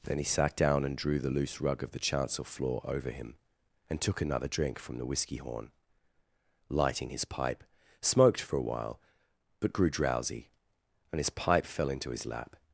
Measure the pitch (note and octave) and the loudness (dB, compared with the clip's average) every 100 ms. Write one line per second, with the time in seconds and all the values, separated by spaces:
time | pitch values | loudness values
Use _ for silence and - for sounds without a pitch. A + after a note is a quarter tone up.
0 | - C#2+ D2 - D2 - D2 C#2+ C#2 C2+ | -2 -2 0 2 2 4 4 4 0 -2
1 | D2 D2 C2 C#2 C#2 - D2 C2+ C2+ - | 0 0 0 0 -2 -2 -2 -2 -6 -4
2 | - C#2 C2 - A#1+ - C2 B1 - C2+ | -2 -2 0 -4 -4 -4 -2 -2 -4 -4
3 | B1 B1 A1+ - _ _ _ _ _ D#2 | -4 -8 -12 -16 _ _ _ _ _ -2
4 | - - D2+ C2 C2+ - C#2+ A#1 - A#1+ | -2 0 0 0 -2 -2 -2 -4 -10 -8
5 | B1 C#2 - B1+ B1+ A#1 A1+ _ _ _ | -2 -2 -2 -6 -8 -10 -10 _ _ _
6 | _ _ _ _ _ _ _ C#2+ C#2 C2+ | _ _ _ _ _ _ _ 2 2 0
7 | B1+ B1 - - B1+ B1 - _ _ _ | -6 -4 -4 -2 -4 -4 -12 _ _ _
8 | - B2+ C3 G#2 - C#2+ A#1 A#1 A1 A1+ | 4 8 8 6 -2 -2 -2 -4 -6 -10
9 | _ _ _ _ _ _ G#2+ - E2+ C#2+ | _ _ _ _ _ _ -2 4 4 4
10 | C#2 A#1+ A#1+ A#1 - _ _ _ _ _ | 2 2 -2 -8 -14 _ _ _ _ _
11 | _ D#2 D2 - - E2+ - - C#2 C2+ | _ -2 -2 -2 4 4 2 -2 -2 -2
12 | C2 A#1 A#1 A1+ A#1 - _ | -6 -8 -6 -8 -10 -18 _